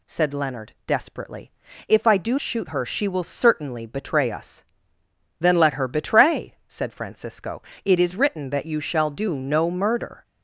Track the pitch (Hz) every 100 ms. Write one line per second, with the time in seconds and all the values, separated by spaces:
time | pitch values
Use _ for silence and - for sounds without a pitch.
0 | - - 151 143 139 123 107 _ - 135
1 | - - - 113 - _ _ - - 214
2 | 233 202 190 269 - 233 - 147 123 -
3 | 202 185 175 - 240 - 143 120 113 135
4 | - 156 127 95 - - _ _ _ _
5 | _ _ _ _ 175 175 156 127 131 139
6 | - 220 294 320 - _ _ - 123 -
7 | 107 104 117 - - 82 - - - 175
8 | 175 185 254 156 139 139 160 151 - 165
9 | 151 143 214 139 135 151 170 180 202 233
10 | - - _ _